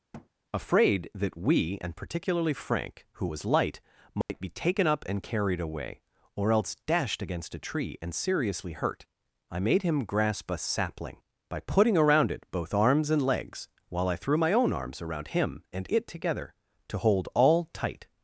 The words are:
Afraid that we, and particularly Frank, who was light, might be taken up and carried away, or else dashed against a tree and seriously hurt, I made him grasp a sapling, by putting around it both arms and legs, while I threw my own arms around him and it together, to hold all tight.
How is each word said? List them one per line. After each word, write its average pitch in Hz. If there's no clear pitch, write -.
Afraid 117
that 95
we, 98
and 87
particularly 170
Frank, -
who 92
was 78
light, 120
might -
be 92
taken 180
up 151
and 101
carried 101
away, 78
or 104
else 110
dashed 151
against 85
a 82
tree 110
and 85
seriously 113
hurt, -
I 90
made 123
him 156
grasp 107
a 85
sapling, -
by 87
putting 214
around 151
it -
both 87
arms 135
and 151
legs, -
while 90
I 87
threw 143
my 165
own 220
arms 65
around 80
him 92
and 92
it -
together, 127
to 98
hold 98
all 160
tight. -